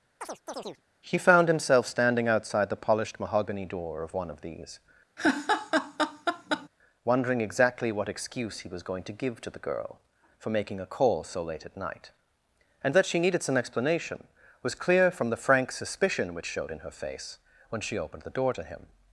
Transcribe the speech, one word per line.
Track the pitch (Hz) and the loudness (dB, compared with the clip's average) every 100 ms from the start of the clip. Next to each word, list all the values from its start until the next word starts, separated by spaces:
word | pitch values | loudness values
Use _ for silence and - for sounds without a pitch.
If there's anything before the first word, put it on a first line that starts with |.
| _ _ - 240 - 269 196 151 _ _ - | _ _ -12 -12 -10 -12 -12 -16 _ _ -4
He | 170 | 4
found | 185 175 170 | 8 8 8
himself | 156 - 127 - | 2 6 4 4
standing | - 120 120 117 | 2 2 4 4
outside | 110 - 107 101 | 2 2 0 0
the | 107 | -2
polished | - 110 107 - | 2 2 2 -6
mahogany | 95 107 101 101 90 | -2 0 0 -6 -6
door | 92 85 78 | -8 -6 -8
of | 80 | -6
one | 95 85 | -6 -8
of | 73 | -10
these, | 85 82 82 - _ _ _ - 311 269 - 415 - 311 - - 311 - - 349 - 294 - _ _ _ | -12 -12 -14 -18 _ _ _ 0 0 2 0 -2 2 -2 -2 -4 -4 -2 -4 -4 -6 -6 -6 _ _ _
wondering | 117 127 123 123 | 2 2 2 0
exactly | 107 - 123 - 120 | -2 4 2 4 -2
what | 104 101 | -2 -4
excuse | 95 - 131 110 - | -6 -8 -6 -8 -8
he | 87 | -10
was | 90 - | -10 -6
going | 92 | -6
to | 87 104 | -6 -6
give | 131 117 | -6 -6
to | - | -12
the | - | -8
girl | - 62 53 - _ _ _ _ | -6 -4 -6 -14 _ _ _ _
for | 113 | -2
making | 110 101 95 | -2 -2 -8
a | 90 | -8
call | - 127 85 | 2 4 4
so | - 90 | -2 -6
late | 82 80 - | -6 -8 -10
at | 98 | -8
night. | 90 - - _ _ _ _ _ _ _ | -8 -8 -18 _ _ _ _ _ _ _
And | 131 | 2
that | 165 | 4
she | 180 170 | 2 2
needed | 175 180 | 2 0
some | - 131 | 2 0
explanation | 113 - 131 165 - - - _ - _ | 0 -2 0 0 -4 -10 -12 _ -20 _
was | 123 - | -6 -2
clear | - 180 185 | 4 6 6
from | 175 117 | 2 -2
the | 113 | 0
frank | - 131 127 | 4 4 4
suspicion | - - - 190 - 92 | -6 -8 0 0 2 -2
which | 85 - | -4 -6
showed | 95 71 | -6 -6
in | 78 | -8
her | 82 | -10
face | - 69 65 - - _ _ _ | -8 -8 -8 -12 -16 _ _ _
when | 110 | -6
she | - 104 | -4 -4
opened | 78 80 | -6 -8
the | - 131 | -8 -2
door | 131 | 0
to | 117 | -2
him. | 78 - - _ _ | -8 -14 -16 _ _